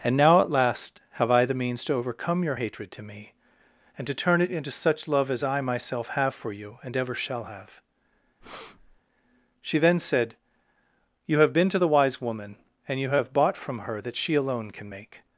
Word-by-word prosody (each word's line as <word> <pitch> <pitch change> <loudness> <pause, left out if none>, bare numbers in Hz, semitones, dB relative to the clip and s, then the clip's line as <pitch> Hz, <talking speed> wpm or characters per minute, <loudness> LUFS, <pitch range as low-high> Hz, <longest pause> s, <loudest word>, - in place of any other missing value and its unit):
And 120 +2 +1
now 160 +5 +8
at - - -2
last 130 -4 0
have 120 - -1
I 125 0 +6
the 135 - -2
means 125 -2 -3
to 150 - 0
overcome 130 +8 -3
your 150 -5 -2
hatred 110 -6 -7
to - - -10
me, 105 0 -16 0.6
and - - -9
to 140 - -3
turn 175 +5 +2
it 175 - +1
into 155 -6 -5
such 155 +2 0
love 140 -2 +1
as 130 0 -2
I 140 +1 0
myself 125 -2 -3
have 135 -1 -1
for 110 - -9
you 105 +3 -15
and 130 0 -7
ever 125 -1 -2
shall 120 -3 -5
have." - - -17 1.8
She - - -2
then 170 +3 +5
said: 115 -8 +1 0.9
"You 155 -1 +2
have 155 - +6
been 175 +4 +4
to 190 - 0
the 180 -2 +3
wise 140 -3 +3
woman, 105 -4 -7 0.3
and 135 -1 -3
you 135 -1 -3
have 135 -2 0
bought 145 +2 +3
from 130 -5 -8
her 105 +1 -7
that 120 -1 -9
she 160 - 0
alone 125 -6 -2
can 100 0 -15
make." 100 +2 -17
130 Hz, 205 wpm, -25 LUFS, 120-150 Hz, 1.8 s, now